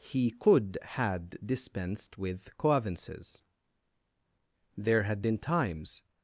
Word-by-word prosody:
He 125 Hz, -3 st, +1 dB
could 115 Hz, -, +5 dB
had 90 Hz, -2 st, -3 dB
dispensed 105 Hz, -6 st, -3 dB
with 95 Hz, -1 st, -6 dB
Coavinses. 135 Hz, -, 0 dB, 1.4 s
There 110 Hz, +1 st, +3 dB
had 105 Hz, -1 st, -2 dB
been 110 Hz, -1 st, +1 dB
times 105 Hz, -, -1 dB
105 Hz, 95 wpm, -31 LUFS, 95-125 Hz, 1.4 s, could